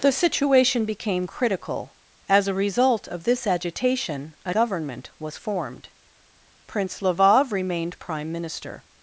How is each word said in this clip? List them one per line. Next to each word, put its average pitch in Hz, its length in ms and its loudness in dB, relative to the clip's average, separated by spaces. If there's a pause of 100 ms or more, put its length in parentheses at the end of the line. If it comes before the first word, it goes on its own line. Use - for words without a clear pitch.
The 277 100 6
situation 269 720 2
became 196 420 -2
critical. 156 640 -4 (340)
As 196 200 4
a 190 80 -2
result 208 520 2
of 170 160 -8
this 240 220 0
agitation 175 960 -2
a 190 80 -4
government 175 680 -2
was 156 180 -8
formed. 160 520 -6 (800)
Prince 196 320 -4
Lvov 196 500 4
remained 180 480 -2
Prime 156 320 -6
Minister. 160 540 -8 (180)